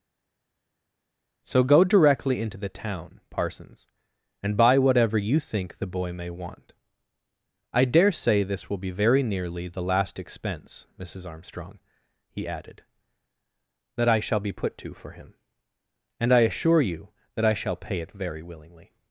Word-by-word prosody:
So 130 - +3
go 145 +7 +7
directly 145 - +4
into 110 -2 -5
the 100 0 -6
town, 95 -5 -9
Parsons, - - -7 0.6
and 100 +1 -2
buy 120 +4 +6
whatever 120 -5 +4
you 115 +10 +1
think 105 - -6
the - - -4
boy 90 -1 -5
may 85 0 -8
want. 85 0 -12 1.0
I 125 +2 +5
dare 170 +11 +5
say 105 - +1
this 100 0 -7
will 100 - -3
be 95 0 -6
very 110 +9 +3
nearly 90 -6 -4
the 90 +1 -8
last 95 +2 -1
expense, - - -9
Missus 90 0 -11
Armstrong," 90 +3 -13 0.5
he - - -7
added," - - -10 1.1
that 120 0 +1
I 115 -2 +5
shall 105 0 -1
be 100 -1 -5
put - - -5
to - - -11
for - - -15
him, - - -19 0.9
and 120 +2 +2
I 125 - +8
assure 165 +8 +3
you 85 - -5 0.3
that 110 - 0
I 110 - +4
shall - - -4
pay - - -6
it 80 - -12
very 90 -5 -7
willingly." 85 0 -17
100 Hz, 155 wpm, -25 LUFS, 90-125 Hz, 1.1 s, I